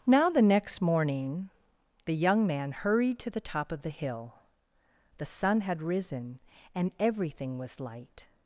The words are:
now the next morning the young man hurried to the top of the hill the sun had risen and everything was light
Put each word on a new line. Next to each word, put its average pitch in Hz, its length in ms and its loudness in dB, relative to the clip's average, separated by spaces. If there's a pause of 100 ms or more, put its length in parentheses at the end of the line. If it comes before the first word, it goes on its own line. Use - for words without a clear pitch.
now 285 240 6
the 285 100 4
next 202 400 4
morning 156 680 0 (540)
the 165 100 0
young 196 320 4
man 139 240 -2
hurried 240 480 0
to - 100 -8
the 214 100 -6
top - 320 -6
of 156 120 -8
the 160 80 -6
hill 117 420 -6 (880)
the 147 60 -6
sun 208 360 0
had 180 220 -4
risen 135 560 -4 (340)
and 180 260 -2
everything 160 600 -2
was 131 200 -10
light 123 480 -12 (180)